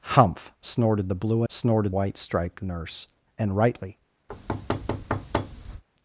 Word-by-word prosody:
"Humph!" - - +6
snorted 110 -5 +2
the 95 -3 -3
blue 115 +1 +2
snorted 110 -6 +2
white 100 0 -1
striped 85 +1 -2
nurse, 85 -4 -4 0.3
and 105 -3 -1
rightly. 110 -3 +1
100 Hz, 100 wpm, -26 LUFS, 95-110 Hz, 0.3 s, Humph